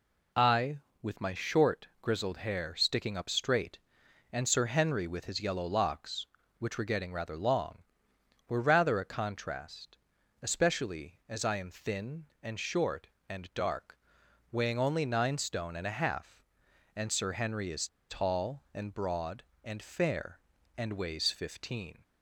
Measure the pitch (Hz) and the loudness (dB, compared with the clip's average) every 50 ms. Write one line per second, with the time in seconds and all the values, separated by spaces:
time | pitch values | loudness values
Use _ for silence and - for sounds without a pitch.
0 | _ _ _ _ _ _ _ 123 123 123 117 117 123 143 151 143 _ _ _ _ | _ _ _ _ _ _ _ 6 6 6 6 4 2 0 -4 -8 _ _ _ _
1 | - 107 - - 98 95 95 - - - - 160 156 120 - _ - - _ _ | -6 -6 -4 -2 -4 -4 -4 -4 -6 2 6 6 8 8 6 _ -8 -20 _ _
2 | - - 113 104 104 95 90 - - 110 101 90 80 80 90 - - - - 117 | -2 0 0 0 0 -4 -4 -4 -4 -2 -2 -2 -2 -4 0 0 2 2 2 0
3 | - 110 101 90 - - - - - - 127 113 82 82 - - _ _ _ _ | 0 -2 -4 -4 -4 -2 -2 -2 2 4 2 2 2 -2 -10 -20 _ _ _ _
4 | _ - - _ _ _ - 123 127 - - 131 120 113 120 156 156 160 143 107 | _ -20 -20 _ _ _ -4 -2 2 4 4 4 4 4 4 2 4 4 2 0
5 | 90 85 87 87 - - 98 - 98 98 92 90 87 87 95 110 101 80 71 - | 0 -2 -4 -6 -6 -6 -6 -2 -2 0 0 0 -2 2 2 4 4 2 0 -4
6 | - - - - - _ _ _ _ _ _ _ 117 113 - - 110 101 110 101 | -10 -10 -8 -8 -8 _ _ _ _ _ _ _ -4 -4 -2 -2 -2 0 0 -2
7 | 92 90 90 85 85 - 80 80 95 120 135 113 80 - - - - _ _ _ | -2 -4 -4 -4 -4 -4 -4 0 2 4 4 4 2 -4 -10 -16 -20 _ _ _
8 | _ _ _ _ _ _ _ _ _ - 120 120 120 147 156 170 170 156 117 98 | _ _ _ _ _ _ _ _ _ -2 -2 2 6 6 6 6 6 6 4 2
9 | 87 _ - - 107 104 98 - - - 69 67 73 - - - - _ - _ | 0 _ -4 -2 -2 -2 -4 -6 -6 -6 -6 -6 -8 -12 -16 -18 -18 _ -20 _
10 | _ _ _ _ _ _ _ _ - - - - 170 170 - - 139 101 87 78 | _ _ _ _ _ _ _ _ -4 -4 2 4 4 4 4 2 -4 -4 -4 -8
11 | 73 82 - _ _ - 113 107 - 110 107 98 92 90 - - - - 104 98 | -8 -12 -16 _ _ -10 -6 -2 0 0 0 0 -4 -8 -12 -6 -4 -4 -2 -2
12 | 101 123 147 165 156 _ _ _ - 113 113 107 - - - 175 160 107 71 69 | -4 -6 -8 -10 -12 _ _ _ -10 -8 -6 -6 -6 -2 0 2 2 2 0 -4
13 | - _ _ _ _ - 98 95 90 - _ - 90 95 76 - _ - - _ | -10 _ _ _ _ -10 -10 -10 -10 -8 _ -2 0 0 0 -2 _ -14 -20 _
14 | _ _ _ _ _ _ _ _ _ _ - 117 117 117 117 120 127 139 151 160 | _ _ _ _ _ _ _ _ _ _ -2 0 0 2 2 2 2 2 2 0
15 | 151 123 117 113 120 131 143 147 - - - 92 85 85 82 85 90 101 110 123 | 0 2 2 2 2 2 0 -2 -4 -4 -4 -4 -4 -4 -6 -4 -4 -4 -2 0
16 | 160 131 71 71 - - - _ _ _ _ _ _ _ _ _ _ _ _ 104 | 0 0 0 -4 -8 -12 -20 _ _ _ _ _ _ _ _ _ _ _ _ -6
17 | 107 110 - - 104 95 90 - 117 110 110 107 101 90 80 76 - - _ _ | -4 -2 -2 -2 -2 -2 -2 0 -2 0 0 -2 -2 -2 -2 -4 -6 -6 _ _
18 | _ _ - - 101 92 92 90 90 117 143 139 _ _ - - 104 104 - - | _ _ -4 0 2 2 2 2 0 -2 -6 -10 _ _ -8 -8 -8 -6 -4 -2
19 | 98 92 87 85 82 80 95 123 - _ _ _ - 110 107 107 - - - - | -2 0 0 0 -2 -4 -8 -10 -16 _ _ _ -10 -10 -10 -8 -10 -10 0 0
20 | 175 160 107 78 - - - _ _ _ _ _ _ _ _ - 117 110 104 95 | 2 2 2 -2 -4 -8 -12 _ _ _ _ _ _ _ _ -6 -4 -4 -2 -2
21 | 95 82 80 80 - - - - - 95 - - - - 127 113 95 78 - - | -2 -2 -2 0 -2 -2 -2 -2 -8 -8 -6 -10 -8 -6 -6 -6 -6 -8 -12 -18
22 | - _ _ _ | -20 _ _ _